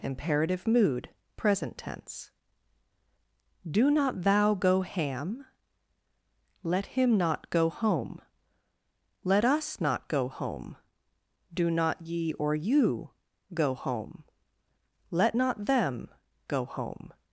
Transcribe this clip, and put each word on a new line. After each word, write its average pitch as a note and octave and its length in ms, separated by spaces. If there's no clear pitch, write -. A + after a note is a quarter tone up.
Imperative D3+ 640
mood, G3+ 420
present G3+ 400
tense: - 540
Do A3+ 220
not C#4 320
thou G#3 320
go F#3 260
ham, E3 640
let F3 240
him B3 200
not E3+ 320
go E3 200
home, D#3+ 500
let G3 220
us D4 340
not C#3+ 280
go C3+ 200
home, D#2 480
do E3+ 160
not E3 320
ye E3 320
or D3+ 220
you D#3 560
go D3 220
home, - 480
let F#3 240
not B3 320
them F#3+ 440
go C3 180
home. - 480